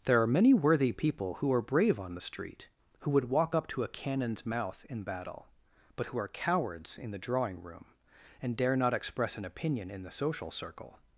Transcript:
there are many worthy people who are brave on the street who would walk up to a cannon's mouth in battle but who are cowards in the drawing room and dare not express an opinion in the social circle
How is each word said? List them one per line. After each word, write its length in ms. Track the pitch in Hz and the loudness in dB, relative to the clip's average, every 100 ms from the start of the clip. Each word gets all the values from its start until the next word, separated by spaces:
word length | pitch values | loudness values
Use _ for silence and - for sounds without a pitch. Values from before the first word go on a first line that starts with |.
there 160 | - 120 | 4 4
are 60 | 113 | 6
many 240 | 139 247 | 6 8
worthy 400 | 247 147 160 131 | 8 6 4 4
people 420 | - 151 - 95 | 2 -2 0 -4
who 180 | 87 143 | -2 2
are 80 | 123 | 2
brave 380 | 110 143 226 104 | 2 2 4 0
on 160 | 92 | -4
the 60 | 87 | -8
street 480 | - - 92 - - _ _ _ | -8 -8 -10 -12 -20 _ _ _
who 100 | 147 | 2
would 180 | 143 123 | 2 4
walk 260 | 135 165 | 0 2
up 140 | 165 - | 0 -2
to 140 | - | -4
a 60 | 110 | -4
cannon's 560 | - 143 135 120 110 | -4 -4 -2 -2 -2
mouth 400 | 113 117 98 - - | -4 -4 -4 -8 -10
in 140 | 117 | -8
battle 440 | 98 92 90 - - _ _ _ _ - | -6 -8 -8 -12 -18 _ _ _ _ -8
but 100 | 120 | -4
who 120 | 120 | -4
are 100 | 101 | -6
cowards 680 | - - 180 113 85 82 - | -4 0 2 0 -6 -12 -10
in 140 | 113 | -8
the 80 | 101 | -8
drawing 420 | 117 127 117 90 | -2 0 0 -4
room 240 | 87 85 - _ _ - - - | -12 -16 -18 _ _ -20 -20 -8
and 140 | 127 | -4
dare 220 | 117 127 131 | 0 2 4
not 160 | 123 | 4
express 440 | 117 - - 117 - | 2 -2 -2 -2 -2
an 60 | |
opinion 480 | 95 - 160 127 92 | -8 -4 -2 -2 -4
in 120 | 98 | -8
the 80 | 92 | -6
social 400 | - 147 151 82 | -2 -2 -2 -8
circle 480 | - 85 - 117 - _ | -8 -10 -12 -16 -18 _